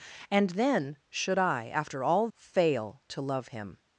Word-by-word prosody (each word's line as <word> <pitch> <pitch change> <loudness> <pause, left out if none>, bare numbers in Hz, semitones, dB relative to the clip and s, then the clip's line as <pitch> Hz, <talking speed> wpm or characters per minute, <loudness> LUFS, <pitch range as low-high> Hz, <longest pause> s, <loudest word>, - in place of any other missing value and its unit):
And 200 0 +5
then 180 - +1
should 190 0 0
I, 160 -11 +2
after 145 -2 -3
all 185 - +4
fail 135 - 0
to - - -8
love 135 -3 -4
Him! 105 - -12
150 Hz, 150 wpm, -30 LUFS, 130-190 Hz, -, And